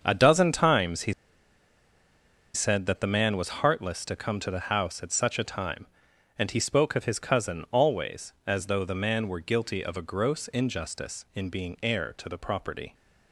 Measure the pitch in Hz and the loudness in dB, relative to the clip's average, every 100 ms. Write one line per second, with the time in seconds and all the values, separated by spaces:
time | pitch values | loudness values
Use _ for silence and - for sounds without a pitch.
0 | - - 135 160 175 - 165 131 87 85 | 0 6 8 8 4 4 4 4 2 -2
1 | - 95 _ _ _ _ _ _ _ _ | -4 -6 _ _ _ _ _ _ _ _
2 | _ _ _ _ _ - - 101 92 92 | _ _ _ _ _ -2 2 2 2 0
3 | 101 104 110 98 87 - 147 160 92 87 | 2 2 2 2 -2 2 2 2 -4 -8
4 | - 92 - 104 101 90 - 104 90 - | -8 -6 -4 -2 -2 -4 0 0 0 -6
5 | 85 - 120 - 107 - 90 - - _ | -4 0 0 0 -4 -4 -4 -6 -12 _
6 | _ _ _ - 104 - - 139 151 123 | _ _ _ -4 -2 0 2 2 4 0
7 | - 110 - 131 107 85 78 123 151 101 | -2 -4 2 2 2 -8 -2 2 4 2
8 | 71 - - _ - 98 92 101 92 95 | -4 -8 -14 _ -2 -2 0 -2 0 -2
9 | 104 113 107 90 80 117 113 98 90 90 | 0 0 -2 -6 0 0 0 -4 -4 -8
10 | 80 95 123 156 - - 127 92 80 - | -6 0 0 0 -4 -2 -2 -2 -6 -8
11 | - - - - 95 95 90 - 117 110 | -8 -10 -10 -8 -6 -4 -6 -4 -2 -2
12 | 69 - 87 87 - 98 - 76 76 _ | -4 -8 -10 -8 -4 -4 -4 -8 -12 _
13 | _ _ _ | _ _ _